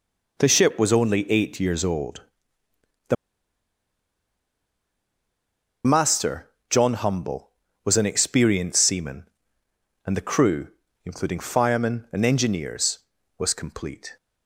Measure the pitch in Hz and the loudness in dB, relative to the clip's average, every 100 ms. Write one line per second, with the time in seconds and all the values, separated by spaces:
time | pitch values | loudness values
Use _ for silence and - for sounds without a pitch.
0 | _ _ _ _ 139 - 175 - 107 117 | _ _ _ _ 2 6 4 4 2 4
1 | 113 101 101 107 101 - 92 85 90 80 | 4 0 2 0 0 -2 -2 0 0 -2
2 | 65 - _ _ _ _ _ _ _ _ | -6 -12 _ _ _ _ _ _ _ _
3 | _ 247 _ _ _ _ _ _ _ _ | _ -4 _ _ _ _ _ _ _ _
4 | _ _ _ _ _ _ _ _ _ _ | _ _ _ _ _ _ _ _ _ _
5 | _ _ _ _ _ _ _ _ 127 151 | _ _ _ _ _ _ _ _ 2 2
6 | 156 - 76 71 - _ _ 123 123 113 | 2 0 -2 -6 -14 _ _ 2 2 0
7 | 107 92 76 67 _ _ _ _ 101 110 | -2 -2 -6 -10 _ _ _ _ -2 0
8 | 104 - - 123 117 95 87 - - 92 | 0 -2 0 2 2 2 -2 0 0 -2
9 | 76 69 - _ _ _ _ _ _ _ | -8 -12 -18 _ _ _ _ _ _ _
10 | - 95 - - 120 76 69 _ _ _ | -6 -4 -2 2 2 2 -6 _ _ _
11 | 90 - 85 85 - 127 120 120 117 117 | -16 -8 -6 -6 -2 0 0 0 -2 -6
12 | - 95 117 135 120 92 67 60 - - | -8 -2 0 0 0 -2 -6 -6 -6 -6
13 | _ _ _ _ 90 - 78 - 78 67 | _ _ _ _ -6 -6 -10 -10 -12 -12
14 | - - _ _ | -18 -20 _ _